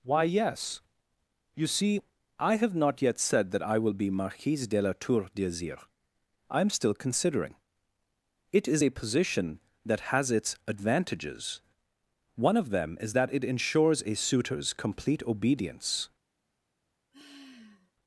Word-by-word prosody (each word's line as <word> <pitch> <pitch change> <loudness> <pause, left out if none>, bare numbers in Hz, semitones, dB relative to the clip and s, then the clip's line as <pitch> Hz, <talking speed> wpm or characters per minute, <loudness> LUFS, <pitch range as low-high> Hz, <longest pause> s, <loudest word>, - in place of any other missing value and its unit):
"Why, 150 +5 +3
yes. 205 +7 0 0.7
You 160 - -1
see, 205 +4 +2 0.4
I 220 - +3
have 225 -1 +1
not 145 -4 +1
yet 120 -3 +2
said 95 -3 +3
that 100 - -1
I 110 +1 0
will 110 -1 +2
be 100 0 -2
Marquise 95 +9 -2
de 105 -3 +1
La 100 -2 +1
Tour 110 -5 -1
d'Azyr. 85 -4 -4 0.7
I 155 - +1
am 205 +2 +3
still 105 - +2
considering. 130 +7 0 1.0
It 200 +1 +3
is 155 -1 +3
a 140 - +5
position 105 - -1 0.3
that - - -1
has 130 -1 +2
its 110 - +1
advantages. 115 - -2 0.7
One - - +4
of 230 - +1
them 85 -4 -2
is 110 +2 -5
that 130 0 +2
it 140 -2 0
ensures 155 +5 +3
a 105 +1 -3
suitor's 120 - 0
complete 145 +4 -2
obedience." 115 +5 -1
130 Hz, 135 wpm, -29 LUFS, 105-160 Hz, 1.0 s, a